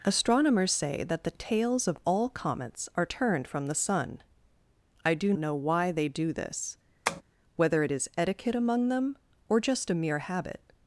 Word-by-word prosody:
Astronomers 220 0 +5
say 145 -3 0
that 165 -1 -4
the 165 - -4
tails 235 +1 +1
of 175 -5 0
all 195 +7 +3
comets 250 - -5
are 175 - +2
turned 175 - 0
from 145 -2 -4
the 150 - -3
sun. - - 0 0.8
I 160 - +5
do 200 +6 +1
know 150 -1 -2
why 165 +5 +1
they 155 -2 0
do 160 +3 -2
this, - - -5 0.8
whether 160 -2 +4
it 145 - 0
is 135 -2 -1
etiquette 190 +8 -1
among 240 0 +2
them 260 +2 0 0.3
or 225 +2 +5
just 260 0 0
a 190 - +2
mere 160 -3 0
habit. 180 +4 -7
180 Hz, 170 wpm, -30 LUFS, 155-235 Hz, 0.8 s, Astronomers